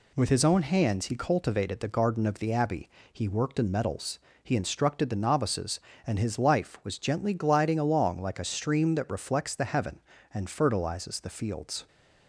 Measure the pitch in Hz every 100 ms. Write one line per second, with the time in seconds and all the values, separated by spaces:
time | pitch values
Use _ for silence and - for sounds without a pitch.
0 | _ - 127 135 151 190 139 190 139 98
1 | - 123 - 175 - 104 98 98 107 117
2 | 113 113 110 101 110 117 117 90 - -
3 | - - 107 107 131 - 107 98 117 73
4 | - - _ _ - 120 87 - 147 -
5 | 139 107 113 147 104 - 95 - - -
6 | - 104 117 104 131 135 85 - 98 -
7 | - 160 202 180 151 151 156 160 147 156
8 | 101 90 95 - 90 - 151 151 160 156
9 | - 98 - 135 - - 135 147 71 -
10 | _ - _ 107 92 - 151 104 85 87
11 | - - - - 110 80 76 - - _
12 | _ _